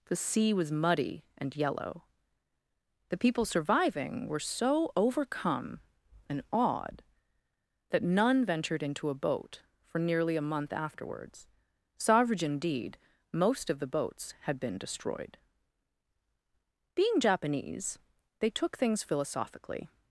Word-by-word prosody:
The 175 - -1
sea 220 +4 +3
was 175 -6 0
muddy 165 +1 +1
and 140 -1 -6
yellow. 145 -1 -3 1.0
The 180 - -2
people 240 +3 +3
surviving 245 - +1
were 150 - -3
so 280 - +1
overcome 250 - 0 0.5
and - - -4
awed - - 0 0.9
that - - +2
none 235 +8 +5
ventured 160 -3 -1
into 145 +1 -3
a - - -1
boat 135 - -3 0.2
for 170 - -5
nearly 165 -1 +2
a 160 - 0
month 150 0 -3
afterwards; 155 - -8 0.5
savage 225 -3 +5
indeed, 145 -4 -2 0.4
most 205 +9 +2
of 160 -4 0
the 145 - -4
boats 155 +4 -4
had - - -3
been. - - -4
destroyed. - - -7 1.6
Being 390 +1 +4
Japanese, 170 - 0 0.4
they 220 - +3
took 335 +10 -2
things 220 -5 +2
philosophically. 145 -3 -4
175 Hz, 120 wpm, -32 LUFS, 150-235 Hz, 1.6 s, none